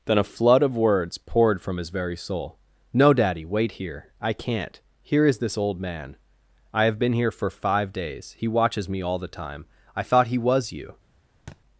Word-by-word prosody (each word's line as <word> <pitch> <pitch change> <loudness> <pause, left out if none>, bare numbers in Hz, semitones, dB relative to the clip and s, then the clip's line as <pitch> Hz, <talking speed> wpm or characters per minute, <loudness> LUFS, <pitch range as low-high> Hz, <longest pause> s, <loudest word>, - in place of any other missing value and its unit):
Then 110 - +3
a 100 - +5
flood 120 +6 +5
of 135 -3 +1
words 100 -7 +2
poured 110 -5 +2
from 95 0 -6
his 85 -1 -7
very 90 -2 -4
soul. - - -7 0.3
"No, 140 +4 +7
daddy; 95 - 0
wait 105 +5 -1
here. 95 -4 -10
I - - -1
can't. - - -6 0.2
Here 150 +1 +3
is 140 - +3
this 110 -3 -4
old 100 -3 -2
man. 85 -5 -8 0.6
I 110 0 +3
have 110 -1 +1
been 120 +1 +1
here 115 -1 +1
for - - -4
five 100 -1 -1
days. 95 -4 -8
He 115 - -3
watches 115 -3 +1
me 95 -1 -5
all 90 +1 -2
the 90 0 -9
time. 75 -4 -11 0.3
I - - -3
thought 125 -1 +4
he 125 +1 -1
was 125 0 +1
you. - - -12
105 Hz, 200 wpm, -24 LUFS, 90-120 Hz, 0.6 s, No